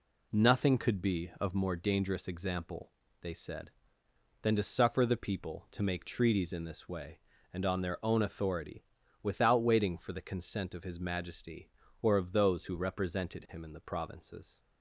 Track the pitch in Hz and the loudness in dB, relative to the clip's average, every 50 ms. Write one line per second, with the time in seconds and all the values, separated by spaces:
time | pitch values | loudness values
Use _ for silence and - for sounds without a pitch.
0 | _ _ _ _ _ _ 113 104 110 117 127 - - 143 131 127 - 127 110 92 | _ _ _ _ _ _ 2 6 6 6 6 6 6 4 4 4 2 0 0 2
1 | 90 98 92 82 85 85 - - 101 95 87 98 95 92 90 85 - 104 98 98 | 0 0 0 0 -4 -6 -4 -4 -4 -2 0 0 0 0 -2 0 0 2 2 2
2 | 95 95 95 87 - - 87 82 92 95 90 87 80 - 87 - - _ _ _ | 2 0 -2 -4 -4 -6 -8 -4 -4 -4 -2 -4 -4 -6 -10 -10 -10 _ _ _
3 | _ _ _ _ - 85 85 - - - 80 76 - - _ _ _ _ _ _ | _ _ _ _ -8 -8 -8 -8 -8 -8 -8 -8 -10 -12 _ _ _ _ _ _
4 | _ _ _ _ _ _ _ _ - 107 110 104 104 - - - 120 120 - 131 | _ _ _ _ _ _ _ _ 0 2 2 2 2 0 2 4 4 4 4 2
5 | 123 117 120 - - - 98 92 - 80 78 - - _ - - 104 98 90 87 | 2 2 2 0 0 -4 -4 -4 -4 -8 -8 -8 -12 _ -4 -2 0 0 0 -2
6 | - - - - 123 117 110 101 90 87 90 85 85 82 78 - - - 90 80 | -6 -10 0 2 4 4 4 4 0 0 -4 -6 -6 -6 -8 -10 -10 -8 -8 -8
7 | 73 73 82 _ _ _ _ _ _ _ - 92 92 95 92 92 92 90 87 - | -8 -10 -14 _ _ _ _ _ _ _ -6 -2 0 0 0 0 0 -2 -4 -2
8 | - 110 113 113 107 98 - - 104 95 90 85 76 - - - _ _ _ _ | 0 2 2 2 2 0 -2 -2 -2 0 0 -2 -4 -8 -12 -16 _ _ _ _
9 | _ _ _ _ - 104 95 - 120 113 110 117 117 117 113 110 101 95 87 85 | _ _ _ _ -4 -4 2 4 6 6 6 6 6 4 4 4 4 2 0 -4
10 | - - 87 90 - - - 92 - - - 110 95 90 - 85 - 92 87 85 | -8 -8 -10 -8 -8 -6 -6 -6 -6 -6 -4 -4 -6 -4 -6 -8 -8 -8 -6 -4
11 | 90 90 87 90 87 87 82 - - 85 80 - - _ _ _ _ _ _ _ | -4 -4 -4 -4 -6 -6 -10 -10 -12 -12 -14 -14 -16 _ _ _ _ _ _ _
12 | - 113 101 98 90 90 92 107 104 98 90 85 - - 92 85 90 92 - - | 2 4 4 4 2 2 2 4 4 4 4 2 -2 -6 -4 -2 -2 -4 -2 -2
13 | 98 87 85 98 90 85 - 85 85 - - 85 80 78 76 80 _ - - 85 | -4 -2 -2 -4 -4 -4 -6 -12 -12 -12 -12 -12 -10 -12 -14 -14 _ -6 -6 -6
14 | 80 80 80 78 - - - 87 - - - _ _ _ _ _ | -4 -6 -10 -16 -16 -14 -14 -14 -16 -18 -20 _ _ _ _ _